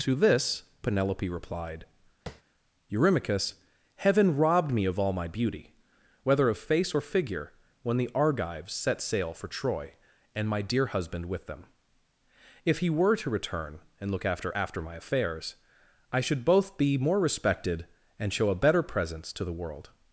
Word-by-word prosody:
To 135 -2 +2
this 145 - +4 0.2
Penelope 95 -1 -1
replied, 85 -1 -8 1.0
"Eurymachus, 105 - +2 0.4
heaven 195 -3 +5
robbed 155 -1 +4
me 105 -5 +2
of 95 0 -1
all 100 -1 +2
my 85 -2 -4
beauty 110 +6 -4 0.5
whether 135 -1 +5
of 110 - +2
face 175 +3 0
or 150 - +2
figure 190 -2 -2 0.3
when 120 +1 0
the 125 -1 +1
Argives 100 - 0
set - - -1
sail 80 - -1
for - - -11
Troy - - -4 0.4
and 105 0 -2
my 105 -1 -1
dear 125 +7 +1
husband 85 -5 -4
with 95 0 -7
them. - - -12 1.0
If 160 -2 +3
he 180 +1 0
were 185 +7 +4
to 215 - -4
return 80 -7 -4 0.2
and 100 0 -5
look 95 -2 -3
after - - -2
after - - -3
my 85 +1 -11
affairs, 80 -1 -2 0.6
I 130 - +3
should 130 0 -1
both 195 +2 +5
be 140 -1 +3
more 165 +10 +3
respected 90 - 0 0.3
and 105 -3 -2
show 105 0 +2
a 90 - -3
better 165 +3 +6
presence 80 - -4
to 100 - -5
the 85 -1 -6
world. 80 -4 -9
110 Hz, 165 wpm, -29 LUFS, -, 1.0 s, better